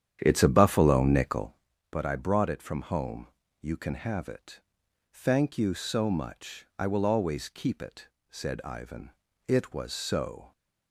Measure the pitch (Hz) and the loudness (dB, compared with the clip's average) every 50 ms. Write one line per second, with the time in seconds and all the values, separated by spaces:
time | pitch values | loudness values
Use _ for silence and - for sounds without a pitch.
0 | _ _ _ - - 73 73 - - 71 64 101 101 - - 101 80 73 69 64 | _ _ _ 2 2 4 6 6 6 6 8 8 6 6 6 6 6 6 6 6
1 | 67 69 71 69 65 - - 58 52 55 _ _ _ _ _ _ _ _ - 82 | 6 6 4 4 2 0 -4 -6 -6 -8 _ _ _ _ _ _ _ _ -8 -6
2 | 71 73 69 67 65 90 98 104 101 82 76 - - - 78 71 64 - 92 78 | -4 -4 -6 -4 -2 0 0 0 0 0 -4 -8 -8 -8 -8 -8 -6 -4 -6 -4
3 | 67 62 57 60 58 _ _ _ _ _ _ _ - 76 82 - - - 73 71 | -4 -6 -10 -12 -14 _ _ _ _ _ _ _ -6 -6 -6 -4 -4 -8 -8 -6
4 | - 113 107 92 78 - 52 - _ - - - _ _ _ _ _ _ _ _ | -6 -6 -6 -6 -8 -10 -14 -16 _ -20 -20 -20 _ _ _ _ _ _ _ _
5 | _ _ _ - - 131 127 139 147 143 - - 110 98 87 - - - - 117 | _ _ _ -4 0 2 2 2 2 0 0 -2 0 0 -2 -4 -6 -4 -2 -2
6 | 110 107 95 78 65 58 - _ - - - - - _ _ - 95 101 98 104 | 0 0 0 -2 -4 -6 -12 _ -18 -18 -18 -18 -20 _ _ -6 -4 -2 0 0
7 | 98 104 110 113 95 82 73 71 - - _ - - 135 - _ - - _ - | 2 2 2 0 0 -2 -4 -4 -8 -12 _ -4 -4 -4 -4 _ -10 -16 _ -20
8 | - _ _ _ _ _ - - - 71 65 57 - - 60 58 60 - 60 58 | -20 _ _ _ _ _ -16 -8 -6 -6 -6 -6 -8 -12 -12 -12 -12 -14 -14 -14
9 | - 64 _ _ _ _ _ _ _ - 127 127 - - - 73 64 62 - - | -16 -18 _ _ _ _ _ _ _ 0 0 0 0 -2 -10 -10 -8 -8 -10 -10
10 | - - 104 82 64 - - - - - _ _ _ _ _ _ _ _ | -6 -4 -2 -2 -2 -4 -10 -14 -18 -20 _ _ _ _ _ _ _ _